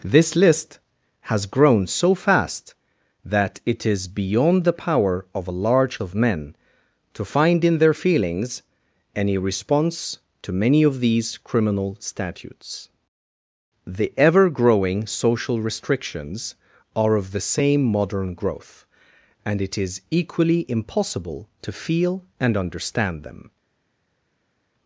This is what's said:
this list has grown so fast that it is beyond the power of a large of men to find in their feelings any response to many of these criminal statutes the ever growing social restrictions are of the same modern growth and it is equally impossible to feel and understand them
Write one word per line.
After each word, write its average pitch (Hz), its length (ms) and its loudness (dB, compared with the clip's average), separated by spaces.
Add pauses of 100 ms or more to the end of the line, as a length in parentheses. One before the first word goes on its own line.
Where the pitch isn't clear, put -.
this 139 320 6
list 170 440 2 (460)
has 104 200 -2
grown 123 400 4
so 180 300 0
fast - 580 -2 (500)
that 98 440 0
it 117 180 -2
is 98 220 0
beyond 110 560 2
the 170 100 2
power 101 600 0
of 92 120 -4
a 90 100 -6
large 127 440 0
of 92 140 -8
men 92 400 -2 (580)
to - 100 -8
find 160 400 2
in 170 140 2
their 156 160 4
feelings 117 720 -2 (520)
any 101 220 0
response 139 800 -2 (240)
to - 100 -8
many 117 300 2
of 139 180 2
these 113 380 0
criminal 101 600 -2
statutes - 920 -12 (960)
the 95 320 -4
ever 165 320 6
growing 110 560 2
social 117 560 -2
restrictions 107 920 -6 (400)
are 110 200 2
of 95 160 -4
the 101 100 -4
same 143 420 0
modern 101 500 0
growth - 540 -8 (580)
and 104 160 -2
it 95 160 -4
is 92 320 -4
equally 170 600 0
impossible 101 800 -6 (120)
to - 100 -8
feel 175 520 -4 (160)
and 117 180 0
understand 87 680 -4
them - 280 -18 (1300)